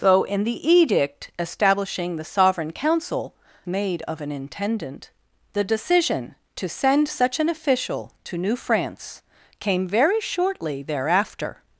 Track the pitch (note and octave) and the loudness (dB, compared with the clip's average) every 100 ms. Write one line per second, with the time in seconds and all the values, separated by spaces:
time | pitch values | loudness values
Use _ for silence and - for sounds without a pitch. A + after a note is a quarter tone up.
0 | G3 F#3+ - G3 G#3+ A#3+ D4+ F4 C#4+ E3+ | 6 4 4 -2 -2 -2 4 4 6 4
1 | C#3+ _ - - E3+ - G3 G3 G3 - | 2 _ -16 -8 -8 2 2 2 -2 -4
2 | F3 E3 D#3 - F#3 F#3 D3+ - D4+ E4 | -4 -4 -4 4 4 4 -6 -2 0 0
3 | - C#3 A#2 _ _ _ - F#3+ G3+ E3+ | 0 -4 -6 _ _ _ -4 -2 -2 -2
4 | - D#3 D3 C#3+ C#3 - G3+ A3 C#3+ C#3 | -4 -6 -6 -6 -8 -6 -4 -2 -4 -10
5 | - _ _ _ _ G#3 G3 A3 - F4 | -18 _ _ _ _ -4 0 -2 2 2
6 | - D#3+ A#2+ - _ - F3 - C4+ C#4 | 2 -2 -4 -14 _ -8 -8 0 2 4
7 | D4 - B3+ - D#4 E4 - B3+ - C3+ | 0 0 0 2 -2 0 0 0 0 -6
8 | A2 _ - E3+ F#3+ B3 - G#3+ B2+ - | -8 _ -8 -4 -2 -2 0 0 0 -8
9 | - - _ _ _ _ G#3+ F#3 F#3 G#3 | -16 -18 _ _ _ _ -2 0 0 2
10 | D#4 A4 - - F#4 F#4+ D#3+ C#3 C#3+ D3 | 2 2 -2 -2 0 -2 -6 -6 -4 -2
11 | C#3 F#3 G#3 - - - _ | 2 2 0 -6 -8 -8 _